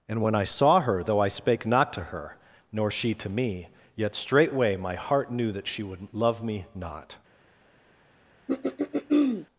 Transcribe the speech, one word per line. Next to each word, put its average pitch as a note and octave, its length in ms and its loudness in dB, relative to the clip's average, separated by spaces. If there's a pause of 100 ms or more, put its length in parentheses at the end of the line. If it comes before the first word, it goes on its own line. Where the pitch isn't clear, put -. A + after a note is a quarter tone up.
"And A2 140 -2
when A2 140 2
I G#2 80 2
saw D#3 380 4
her, G2+ 220 0
though G#2 160 2
I G2+ 80 4
spake - 380 0
not B2 280 4
to F2 120 -8
her, D2+ 320 -12 (340)
nor G#2+ 200 -2
she A2+ 240 -2
to G#2 160 -8
me, G2 380 -4 (260)
yet G#2+ 200 -2
straightway C3+ 640 2
my F#2 180 -6
heart C#3 360 0
knew A#2+ 200 0
that G2 160 -6
she - 160 -6
would F#2+ 280 -10
love A2 320 0
me G#2+ 220 -6 (100)
not." D#2+ 420 -12 (2500)